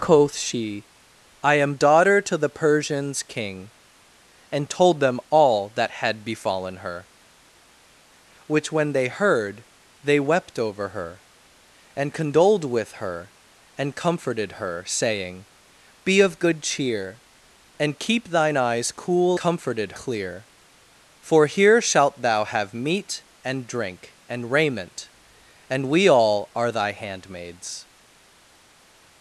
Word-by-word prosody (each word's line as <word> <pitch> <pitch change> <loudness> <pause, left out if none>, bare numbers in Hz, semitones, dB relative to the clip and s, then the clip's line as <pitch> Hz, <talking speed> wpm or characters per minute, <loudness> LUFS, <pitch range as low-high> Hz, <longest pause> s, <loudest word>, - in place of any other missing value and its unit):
Quoth 145 -1 +5
she, 105 -4 -5 0.6
"I 145 +1 +5
am 145 -1 +2
daughter 165 +8 +6
to 200 -3 -3
the 150 -3 -1
Persians' 150 -3 0
King;" 100 -3 -9 0.8
and 145 0 -3
told 180 +1 +3
them 130 -3 +1
all 110 -10 +4
that 115 +1 -2
had 110 -1 -2
befallen 95 -5 -5
her; 90 -2 -11 1.4
which 155 0 -1
when 150 -2 0
they 130 -2 +1
heard, 120 - 0 0.4
they 145 0 +3
wept 160 +6 -1
over 100 -2 -4
her 90 -2 -12 0.7
and 140 +1 -4
condoled 160 +4 +3
with 120 -6 -4
her 85 -1 -10 0.4
and 135 -1 -5
comforted 125 - -3
her, 85 +1 -8
saying, 95 -2 -3 0.6
"Be 190 +2 +4
of 195 -3 +4
good 165 -3 0
cheer 110 -12 -4 0.6
and 150 -1 -2
keep 230 -3 -1
thine 155 -3 +2
eyes 120 -2 0
cool 180 0 0
comforted 135 - -3
clear, 95 -7 -8 0.7
for 155 -2 +4
here 205 +8 +6
shalt 140 - +3
thou 110 -3 +2
have 105 -1 -4
meat 160 +12 -4 0.2
and 130 0 -6
drink 110 -7 -9
and 120 0 -8
raiment, 145 -4 -1 0.6
and 130 0 -2
we 170 +8 +5
all 105 -3 +4
are 120 0 -1
thy 105 0 -1
handmaids." 95 -4 -12
130 Hz, 125 wpm, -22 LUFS, 105-155 Hz, 1.4 s, daughter